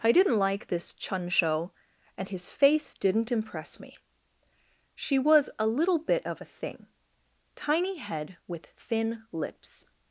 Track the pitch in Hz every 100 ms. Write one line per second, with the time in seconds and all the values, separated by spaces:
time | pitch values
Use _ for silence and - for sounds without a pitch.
0 | 226 240 359 220 196 202 - 175 - -
1 | - 185 175 - 165 156 175 _ _ _
2 | _ - 190 185 - - 285 302 - -
3 | 190 202 226 233 214 160 156 - - -
4 | _ _ _ _ _ _ _ _ _ -
5 | - 269 277 311 - - 220 240 349 339
6 | - 170 - 170 165 - 160 - - _
7 | _ _ _ _ _ - - 330 370 359
8 | 208 156 160 185 - 170 - - - 220
9 | 226 226 - 165 151 - - - - _
10 | _